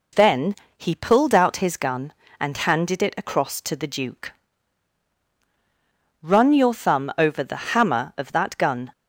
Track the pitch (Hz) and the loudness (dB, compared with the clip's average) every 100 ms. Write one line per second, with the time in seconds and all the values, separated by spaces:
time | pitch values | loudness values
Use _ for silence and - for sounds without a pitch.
0 | _ - 208 127 170 202 _ _ - 160 | _ 4 4 4 -4 -6 _ _ -6 -6
1 | - 240 302 208 180 - 185 - 131 127 | 2 2 4 4 2 0 -6 -4 -6 -6
2 | 143 _ _ _ 143 139 - 160 170 185 | -10 _ _ _ -8 -4 0 0 0 -2
3 | 202 - - - 139 - - 135 147 139 | -4 -4 -4 -4 -2 -6 -8 -8 -8 -6
4 | 127 - - _ _ _ _ _ _ _ | -8 -10 -18 _ _ _ _ _ _ _
5 | _ _ _ _ _ _ _ _ _ _ | _ _ _ _ _ _ _ _ _ _
6 | _ _ 156 202 262 294 247 226 185 143 | _ _ 2 4 6 4 2 0 0 0
7 | 139 - 160 147 139 - - - 214 120 | -2 0 0 0 -8 -8 -2 2 2 0
8 | 143 - 139 160 196 - 165 123 127 _ | -4 -10 -4 -2 -4 -2 -2 -2 -8 _